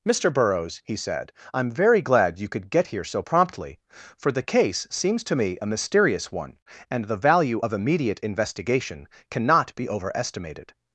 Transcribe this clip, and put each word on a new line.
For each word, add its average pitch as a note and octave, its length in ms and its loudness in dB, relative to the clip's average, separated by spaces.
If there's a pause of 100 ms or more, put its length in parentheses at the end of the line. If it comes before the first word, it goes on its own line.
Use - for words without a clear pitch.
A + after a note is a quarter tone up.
"Mister G#3 280 2
Burroughs," G2 520 2
he A2+ 120 -4
said, - 360 -6 (220)
"I'm B2+ 160 -2
very G3 320 4
glad G2+ 380 4
you G2+ 100 -6
could G2 220 -6
get F3 160 2
here F#2+ 180 -6
so G2+ 180 -4
promptly; G2 600 -2 (360)
for - 160 -2
the B2 120 -2
case G3 480 0
seems A3 320 -2
to - 100 -2
me G2+ 260 0
a G#2 60 -6
mysterious A2 680 0
one, D2+ 280 -10 (280)
and A#2+ 180 -4
the G#2+ 120 -2
value C#3 440 4
of A2+ 100 -2
immediate A2+ 480 0
investigation G#2 880 -4 (220)
cannot C3+ 460 0
be B2+ 120 -6
overestimated." F#2+ 840 -6 (200)